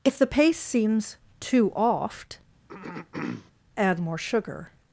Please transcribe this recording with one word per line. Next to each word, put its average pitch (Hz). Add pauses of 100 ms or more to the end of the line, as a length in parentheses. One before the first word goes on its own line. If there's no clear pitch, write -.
If -
the 262
paste 302
seems 220 (220)
too 240
oft, - (1400)
add 185
more 165
sugar. - (200)